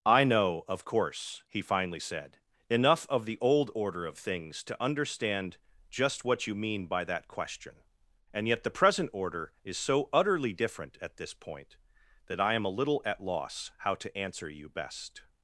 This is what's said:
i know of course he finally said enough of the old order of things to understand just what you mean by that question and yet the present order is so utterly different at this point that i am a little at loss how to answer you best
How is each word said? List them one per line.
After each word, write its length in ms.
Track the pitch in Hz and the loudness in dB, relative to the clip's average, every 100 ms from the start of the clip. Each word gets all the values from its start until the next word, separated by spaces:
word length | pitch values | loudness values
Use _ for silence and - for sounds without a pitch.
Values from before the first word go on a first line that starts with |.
i 180 | 107 123 | 8 6
know 420 | 135 113 95 82 - | 8 6 4 0 -4
of 160 | 95 | -6
course 600 | - 113 80 - - - _ | 0 2 2 -2 -10 -12 _
he 140 | 107 | -8
finally 380 | 90 95 92 82 | 0 0 0 -4
said 400 | - 82 71 _ _ _ _ | -6 -6 -8 _ _ _ _
enough 340 | 117 131 160 - | 4 6 4 2
of 200 | 131 110 | -2 0
the 100 | 110 | 0
old 300 | 123 147 120 | 4 4 4
order 320 | 110 104 87 82 | 0 -2 -2 -6
of 100 | - | -6
things 460 | - 92 80 76 | -4 -4 -6 -12
to 200 | - - | -10 -2
understand 760 | 127 147 143 - 107 98 92 - _ - - | -2 0 -2 -2 -2 0 -4 -8 _ -20 -12
just 340 | - 135 - | 0 0 0
what 220 | 120 123 - | 0 0 0
you 80 | |
mean 320 | 101 110 104 87 | -4 -2 -4 -2
by 160 | 90 | -2
that 240 | 87 85 - | -2 -6 -6
question 560 | - 82 - - - _ _ _ _ _ | -6 -6 -8 -14 -18 _ _ _ _ _
and 140 | 107 110 | -4 0
yet 160 | 113 | 0
the 80 | 117 | 0
present 400 | - 190 202 165 | 4 4 4 -4
order 400 | 101 92 82 80 _ | -4 -4 -4 -8 _
is 140 | 98 90 | -10 -6
so 320 | - 139 143 | 0 0 4
utterly 440 | 147 190 180 123 | 2 4 0 -2
different 420 | 90 113 - 73 - | -2 -2 -2 -14 -12
at 160 | 87 - | -14 -10
this 160 | 80 | -12
point 420 | - - 73 69 - _ _ _ _ _ | -12 -14 -14 -16 -20 _ _ _ _ _
that 120 | 90 | 0
i 140 | 101 | 2
am 100 | 113 | 2
a 100 | 101 | 0
little 280 | 98 139 147 | 0 0 0
at 180 | 107 - | -2 -4
loss 500 | 95 85 69 - - _ | -4 -4 -4 -10 -14 _
how 140 | 101 95 | -4 -4
to 220 | 104 98 | -6 -6
answer 300 | 98 - 80 | -6 -6 -12
you 220 | 76 76 | -12 -10
best 500 | - 67 - - - - _ | -8 -8 -10 -14 -16 -20 _